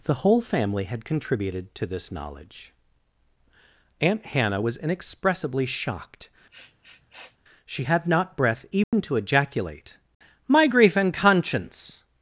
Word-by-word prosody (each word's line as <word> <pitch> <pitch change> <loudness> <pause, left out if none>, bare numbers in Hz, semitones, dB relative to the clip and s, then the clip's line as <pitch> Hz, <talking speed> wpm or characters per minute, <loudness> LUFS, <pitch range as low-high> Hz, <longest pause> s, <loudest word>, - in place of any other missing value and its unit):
The 150 - 0
whole 205 - +4
family 100 - -2
had 110 +2 -9
contributed 100 -11 -4
to - - -5
this 90 0 -8
knowledge. 75 -5 -14 1.3
Aunt 200 +7 +1
Hannah 110 - 0
was 115 +3 -2
inexpressibly 165 -4 -2
shocked; 130 0 -6 1.4
she 135 - -6
had 170 +5 0
not 185 +2 +1
breath 125 -3 0
even 205 +2 0
to - - -4
ejaculate 110 - -1 0.5
"My 310 +3 +7
grief 235 -7 +6
and 190 -4 +2
conscience!" 195 -4 +1
140 Hz, 120 wpm, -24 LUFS, -, 1.4 s, My